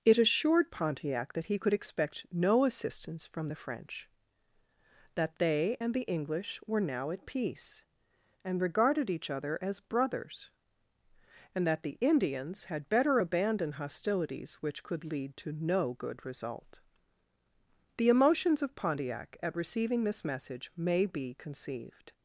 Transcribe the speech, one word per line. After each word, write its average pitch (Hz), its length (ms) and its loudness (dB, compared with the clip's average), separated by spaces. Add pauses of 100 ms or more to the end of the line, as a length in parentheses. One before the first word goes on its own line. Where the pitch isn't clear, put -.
It 220 140 10
assured 320 540 4
Pontiac 143 640 -2
that 165 120 -4
he 202 140 0
could 202 140 2
expect - 580 -4
no 196 340 4
assistance - 640 -4
from 156 220 -6
the 151 80 -6
French; - 520 -12 (1040)
that 160 220 -2
they 165 440 2
and 233 140 -2
the 254 100 0
English 160 640 -4
were 214 120 0
now 139 300 -2
at 185 160 -8
peace, - 580 -6 (600)
and 185 180 -2
regarded 226 480 2
each 165 220 -4
other 139 280 -4
as 196 200 -4
brothers; - 720 -4 (1040)
and 180 100 2
that 160 160 0
the 143 180 -6
Indians 180 680 2
had 151 240 -6
better 269 280 4
abandon 185 560 2
hostilities 147 840 -4
which - 260 -6
could 160 240 -6
lead 139 320 -4
to 151 140 -6
no 160 420 0
good 123 320 -8
result. - 540 -10 (1160)
The 233 140 4
emotions 294 500 6
of 277 160 -4
Pontiac 139 680 -4
at 165 140 -4
receiving 226 480 0
this 208 220 -4
message 131 500 -6
may 175 300 2
be 135 260 -6
conceived. - 800 -10 (120)